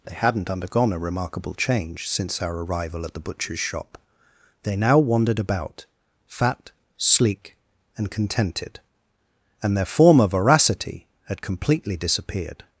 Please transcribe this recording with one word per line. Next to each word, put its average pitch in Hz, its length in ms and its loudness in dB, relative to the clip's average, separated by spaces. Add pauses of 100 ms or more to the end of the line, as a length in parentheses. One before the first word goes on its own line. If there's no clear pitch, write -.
They - 100 -14
hadn't 113 340 0
undergone 95 440 0
a 85 60 -4
remarkable 87 540 -6
change 85 560 -4
since - 320 -4
our 85 160 -4
arrival 85 480 -6
at 80 80 -10
the 80 60 -10
Butcher's 82 400 -8
Shop; - 380 -8 (640)
they 104 120 -4
now 113 220 4
wandered 117 420 2
about, 95 460 -6 (420)
fat, - 440 -4 (260)
sleek, - 580 0 (420)
and 107 120 -4
contented, - 680 -2 (840)
and 101 160 2
their 95 80 2
former 151 420 8
voracity 98 800 0 (200)
had 98 140 -8
completely 104 540 -2
disappeared. - 680 -6 (160)